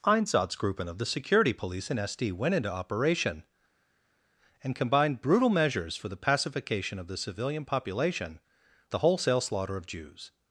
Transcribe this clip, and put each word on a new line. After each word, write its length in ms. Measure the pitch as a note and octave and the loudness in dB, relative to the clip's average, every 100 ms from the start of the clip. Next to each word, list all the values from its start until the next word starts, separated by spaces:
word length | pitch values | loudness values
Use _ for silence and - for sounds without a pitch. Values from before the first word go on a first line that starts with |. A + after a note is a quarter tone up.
Einsatzgruppen 840 | - A3 G#3+ A2 F#2 - G2+ F#2 E2+ | 4 2 4 2 2 -2 -2 -2 -6
of 80 | F2 | -6
the 80 | |
Security 480 | A#2 - - G#3 F3+ | -4 -4 2 4 4
Police 400 | G2+ F#2+ F#2 - | 0 -4 -6 -4
and 80 | B2 | -4
S 160 | G2+ | -4
D 160 | - A2+ | -2 -4
went 240 | F2+ C#3 | 0 0
into 160 | F#3+ G#2+ | 0 -2
operation, 720 | F#2 - G#2 D3 E3+ - D#2 - _ _ _ _ _ _ _ _ _ _ _ | -4 -4 0 2 2 -2 -4 -14 _ _ _ _ _ _ _ _ _ _ _
and 140 | C3 B2+ | -6 -2
combined 440 | B2 C#3 D3+ C3 | 2 4 4 0
brutal 280 | B2+ G#3+ B3 | 4 4 6
measures 480 | F#3 D#3 G2+ E2 - | 4 2 0 -4 -8
for 100 | G2+ | -8
the 100 | F#2+ | -2
pacification 800 | - C#3 D#3 C#3 - G#2 - G2+ | 2 2 0 -6 -2 -2 -2 -8
of 120 | F2 | -8
the 80 | F#2+ | -8
civilian 480 | - F#2 B2+ D3+ | -6 -4 -4 -4
population 720 | C#3 C3+ - F#2+ E3+ F3 E2 D#2+ _ _ _ _ _ | -2 -2 -2 0 0 -2 -8 -10 _ _ _ _ _
the 60 | G2+ | 2
wholesale 440 | D#3+ F3+ - B2+ | 4 4 2 2
slaughter 360 | - G2+ F#2+ G2 | 2 -2 -2 -4
of 80 | E2+ | -6
Jews. 460 | E2+ D2 - - _ _ | -12 -12 -16 -18 _ _